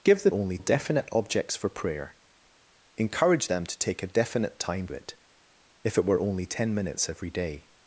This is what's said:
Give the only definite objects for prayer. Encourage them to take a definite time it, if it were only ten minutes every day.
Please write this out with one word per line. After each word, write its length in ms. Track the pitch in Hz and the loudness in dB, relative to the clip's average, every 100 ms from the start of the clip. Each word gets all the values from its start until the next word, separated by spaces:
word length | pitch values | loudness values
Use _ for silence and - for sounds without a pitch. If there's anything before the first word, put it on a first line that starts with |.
Give 200 | - 196 | 6 6
the 80 | 202 | 4
only 260 | 101 95 90 | 2 -2 -2
definite 500 | - 139 - 151 - | 2 2 2 -2 2
objects 460 | 113 104 104 - - | -2 0 -2 -2 -4
for 140 | 98 | -4
prayer. 460 | - 90 76 71 _ _ _ _ _ _ _ _ - | -4 -6 -6 -8 _ _ _ _ _ _ _ _ -4
Encourage 500 | 110 - 175 170 - | -4 2 4 4 2
them 160 | 90 | -2
to 140 | 85 - | -4 -4
take 240 | - 92 | -4 -4
a 40 | 92 | 0
definite 520 | 113 113 123 107 - | 0 2 0 -2 -4
time 300 | - 90 92 | -6 -4 -6
it, 220 | 69 - - _ _ _ _ _ _ | -10 -12 -20 _ _ _ _ _ _
if 120 | 113 104 | 0 2
it 100 | 90 | 2
were 140 | 98 | 2
only 260 | 101 92 90 | 2 -2 -4
ten 280 | - 113 | -4 -2
minutes 340 | 104 92 - - | -2 -4 -6 -6
every 220 | 80 90 | -6 -6
day. 380 | 90 87 73 _ _ | -4 -6 -8 _ _